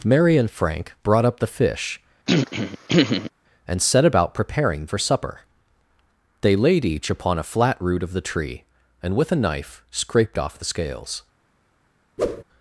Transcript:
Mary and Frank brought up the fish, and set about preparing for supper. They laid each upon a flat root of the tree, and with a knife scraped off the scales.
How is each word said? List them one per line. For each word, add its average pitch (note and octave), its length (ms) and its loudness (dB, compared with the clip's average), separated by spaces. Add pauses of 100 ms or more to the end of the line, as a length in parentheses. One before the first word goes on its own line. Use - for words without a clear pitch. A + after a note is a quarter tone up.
Mary D#3+ 340 4
and A#2 120 2
Frank - 440 -4 (100)
brought A2+ 220 4
up A#2+ 140 0
the A2+ 80 -2
fish, - 540 -2 (1700)
and F2+ 140 -2
set C3 240 4
about F2+ 300 4
preparing E2+ 520 -2
for G2+ 140 -6
supper. - 420 -2 (1000)
They G2 140 6
laid C#3+ 280 2
each D#2+ 260 -4
upon F2+ 280 -2
a D#2 60 -4
flat A#2+ 360 0
root F2+ 220 0
of F2+ 100 -8
the F#2 80 -2
tree, C#2 440 -8 (380)
and F2+ 140 -2
with D#3 160 0
a F3 40 0
knife D#2 540 -4
scraped - 480 0
off D2 200 -6
the - 60 -14
scales. C2+ 580 -8 (1400)